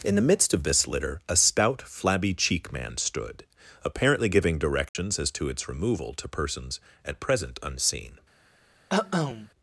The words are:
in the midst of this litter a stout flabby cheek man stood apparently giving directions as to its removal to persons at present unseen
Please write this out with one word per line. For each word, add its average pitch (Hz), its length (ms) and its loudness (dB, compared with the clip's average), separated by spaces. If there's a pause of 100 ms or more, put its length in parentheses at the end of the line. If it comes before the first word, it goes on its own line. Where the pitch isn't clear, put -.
in 101 120 2
the 101 60 6
midst 170 340 6
of 82 80 -2
this 73 240 2
litter 67 420 -4
a 87 60 0
stout 110 480 4
flabby 95 500 0
cheek - 380 -2
man 58 260 -8
stood - 480 -6 (380)
apparently 131 460 2
giving 90 300 4
directions 73 640 -2
as 73 120 -2
to 76 180 -4
its - 180 -8
removal 71 460 -4
to - 140 -12
persons 64 520 -6 (240)
at - 160 -10
present 90 420 -2
unseen 64 580 -6 (1400)